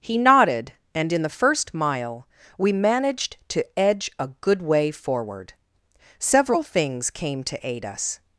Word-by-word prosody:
He 230 0 -3
nodded, 235 - +6 0.2
and 160 +1 -1
in 170 - +1
the 155 - -2
first 260 - +1
mile 130 -6 -4 0.3
we 195 +2 +2
managed 250 +7 0
to 465 - -1
edge 200 0 +2
a 135 - -4
good 195 -1 +2
way 150 -2 +2
forward. 115 - -7 0.6
Several 275 +3 +3
things 140 - -1
came 140 -5 -6
to 120 - -6
aid 120 -3 -6
us. 100 0 -5
160 Hz, 150 wpm, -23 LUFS, -, 0.6 s, nodded